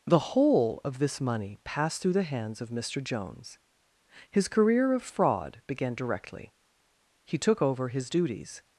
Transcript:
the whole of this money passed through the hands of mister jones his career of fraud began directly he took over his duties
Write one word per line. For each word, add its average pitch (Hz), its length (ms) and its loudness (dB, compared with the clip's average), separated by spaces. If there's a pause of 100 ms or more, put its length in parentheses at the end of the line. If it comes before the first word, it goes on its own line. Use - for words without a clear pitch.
the - 260 4
whole 254 500 4
of 135 140 -4
this 139 240 -2
money 107 420 -4
passed - 380 -4
through 185 120 2
the 190 160 0
hands 113 300 -6
of 117 120 -8
mister 117 300 -4
jones 110 580 -8 (720)
his 196 160 2
career 233 460 4
of 254 100 -2
fraud 101 640 0
began 127 280 -4
directly - 580 -6 (720)
he - 140 -4
took 214 240 2
over 131 280 0
his 127 200 -4
duties 165 540 -2 (160)